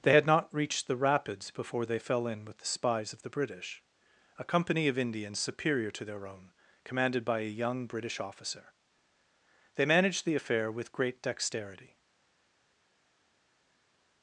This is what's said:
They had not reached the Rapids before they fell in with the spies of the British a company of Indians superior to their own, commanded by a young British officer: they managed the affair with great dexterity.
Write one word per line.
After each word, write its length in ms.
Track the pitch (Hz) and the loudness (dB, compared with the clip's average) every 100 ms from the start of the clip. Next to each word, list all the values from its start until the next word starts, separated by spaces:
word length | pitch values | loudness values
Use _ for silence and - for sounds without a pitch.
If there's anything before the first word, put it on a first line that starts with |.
They 120 | 143 | 8
had 140 | 147 143 | 8 8
not 260 | 160 - | 4 4
reached 340 | 151 147 - - | -4 -2 -2 -2
the 100 | 127 | 2
Rapids 540 | 135 143 - 101 - | 4 2 0 -8 -10
before 340 | - 120 123 | -10 -4 -4
they 140 | 117 113 | -2 -4
fell 280 | - 123 120 | 0 -2 -2
in 180 | 107 | -6
with 140 | 107 - | -10 -10
the 60 | |
spies 480 | - - 127 113 110 | -8 -2 0 0 -4
of 100 | 117 | -10
the 60 | 123 | -8
British 560 | 143 135 92 - - _ _ _ _ _ - | -4 -4 -6 -12 -14 _ _ _ _ _ -12
a 60 | |
company 420 | - 175 175 160 151 | 0 0 2 2 2
of 120 | 127 | 2
Indians 420 | 123 110 104 107 | -2 -4 -6 -4
superior 500 | - - 160 139 107 | -6 -2 0 0 -2
to 140 | - | -6
their 240 | 107 104 98 | -8 -8 -10
own, 220 | 95 92 _ _ _ | -14 -20 _ _ _
commanded 400 | - 127 127 123 | -6 0 2 2
by 160 | 113 113 | 0 -2
a 80 | 110 | -2
young 380 | 107 117 127 120 | -4 -4 -4 -6
British 340 | 117 110 - | -6 -6 -6
officer: 540 | 98 - - - - _ _ _ _ _ _ _ _ _ _ - | -8 -8 -12 -12 -16 _ _ _ _ _ _ _ _ _ _ 0
they 100 | 147 | 6
managed 400 | 165 190 180 - | 6 6 0 0
the 100 | |
affair 380 | 147 - 113 110 | -2 2 0 0
with 200 | 113 120 | -4 -8
great 300 | - 127 127 | -2 -2 -2
dexterity. 760 | 131 117 - 117 101 92 127 _ _ _ _ _ _ _ _ _ _ _ _ _ _ _ _ _ _ _ _ _ _ _ | -6 -4 -4 -4 -8 -14 -20 _ _ _ _ _ _ _ _ _ _ _ _ _ _ _ _ _ _ _ _ _ _ _